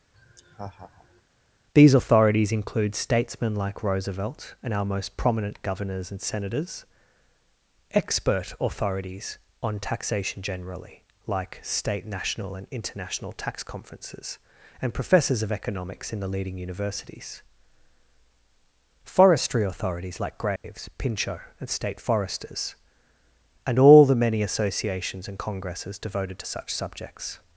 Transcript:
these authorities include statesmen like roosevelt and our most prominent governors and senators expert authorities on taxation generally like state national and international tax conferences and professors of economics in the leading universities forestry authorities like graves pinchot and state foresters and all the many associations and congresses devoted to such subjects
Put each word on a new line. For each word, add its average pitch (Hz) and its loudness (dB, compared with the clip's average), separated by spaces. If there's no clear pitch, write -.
these 147 10
authorities 110 6
include 104 -2
statesmen 120 -2
like 98 -4
roosevelt 98 -4
and 113 -4
our 101 0
most 98 -4
prominent 110 0
governors 95 -6
and 95 -10
senators 110 -6
expert - 0
authorities 98 -4
on 107 -2
taxation 101 -4
generally 92 -10
like 95 -4
state 104 -4
national 95 -6
and 95 -10
international 101 -8
tax - -10
conferences - -14
and 123 -4
professors 131 4
of 101 -2
economics 95 -6
in 107 -6
the 95 -4
leading 95 -4
universities 92 -8
forestry 170 4
authorities 90 -4
like 98 -6
graves - -6
pinchot 104 -4
and 131 -10
state - -4
foresters - -4
and 120 2
all 147 12
the 131 4
many 113 2
associations 98 -2
and 98 -10
congresses 95 -8
devoted 95 -4
to - -12
such - -8
subjects - -10